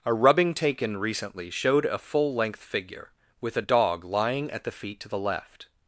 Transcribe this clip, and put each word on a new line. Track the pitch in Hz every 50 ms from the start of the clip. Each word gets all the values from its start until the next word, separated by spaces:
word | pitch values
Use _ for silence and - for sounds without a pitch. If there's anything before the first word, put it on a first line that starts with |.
| _
A | 120 117
rubbing | 110 120 135 147 175 175 175 160
taken | - 160 147 135 - 127 110 104
recently | 98 101 110 107 - 107 98 95 92 87 87
showed | - - - 131 135 147 147
a | - - 98
full | - - - 147 147 147 131
length | 117 110 110 104 -
figure, | - - - 104 92 92 104 - - - _ _ _ _ _ _
with | - 117 -
a | 120
dog | 104 - 127 120 110 90 87 87 87
lying | 90 95 104 110 117 131 139 147 147
at | - 107
the | - 120
feet | - - - 101 104 _
to | - 101
the | 110 101
left. | 98 101 92 - - - - - - _ _ _ _